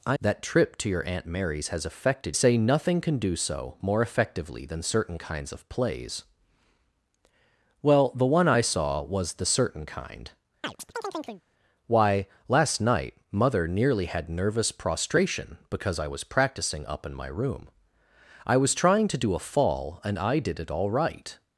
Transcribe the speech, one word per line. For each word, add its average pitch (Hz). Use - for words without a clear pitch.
"I 123
that 104
trip -
to -
your 90
Aunt 90
Mary's 82
has 82
affected -
say 120
nothing 151
can 156
do 98
so 65
more 101
effectively 78
than 82
certain 87
kinds 76
of -
plays." 64
"Well, 143
the 127
one 165
I 123
saw 73
was 87
the 92
certain 76
kind. -
Why, 104
last 147
night 104
mother 104
nearly 101
had 80
nervous 104
prostration -
because 92
I 76
was 71
practicing 101
up 73
in 71
my 67
room. 90
I 123
was 131
trying 202
to 151
do 113
a -
fall 76
and 101
I 113
did 90
it 82
all 90
right." -